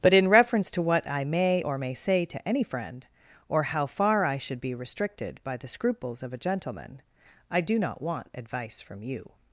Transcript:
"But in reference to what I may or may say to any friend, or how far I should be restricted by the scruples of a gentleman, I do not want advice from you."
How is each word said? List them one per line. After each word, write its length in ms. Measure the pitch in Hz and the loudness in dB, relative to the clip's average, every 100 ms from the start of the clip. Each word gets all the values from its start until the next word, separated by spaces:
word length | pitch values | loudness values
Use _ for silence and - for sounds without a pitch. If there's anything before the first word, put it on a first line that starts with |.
"But 120 | 185 | 8
in 140 | 190 190 | 8 8
reference 440 | 214 247 220 185 | 6 6 2 0
to 100 | - | 0
what 260 | 170 170 - | 2 0 0
I 160 | 143 | -4
may 400 | 139 170 185 180 | -2 0 2 2
or 160 | 147 135 | 0 -4
may 160 | 131 | -4
say 320 | 127 - 185 170 | -4 0 2 0
to 200 | - - | -6 -2
any 160 | 262 | -2
friend, 420 | 233 127 98 123 - _ _ - _ | -2 -4 -8 -12 -18 _ _ -20 _
or 140 | 156 | -2
how 240 | 143 156 143 | 0 -2 -2
far 380 | - 202 214 | 2 2 4
I 120 | 160 135 | 2 -2
should 240 | - 127 | -4 -4
be 140 | 131 | -4
restricted 680 | 123 123 - 202 - 101 - | -6 -8 -4 -4 -4 -8 -6
by 140 | 135 127 | -8 -6
the 100 | 131 | -6
scruples 560 | - 240 240 127 120 | -2 0 0 -6 -8
of 100 | 127 | -8
a 40 | 123 | -6
gentleman, 640 | 180 196 139 95 64 135 _ _ - _ _ | -2 -2 -4 -10 -12 -16 _ _ -20 _ _
I 100 | 175 | -2
do 180 | 175 226 | 2 2
not 220 | 156 - | 0 -2
want 280 | 160 151 - | -4 -6 -6
advice 460 | - 117 127 113 - | -12 -8 -8 -6 -10
from 220 | - 101 | -10 -10
you." 280 | 113 131 - _ _ | -6 -8 -8 _ _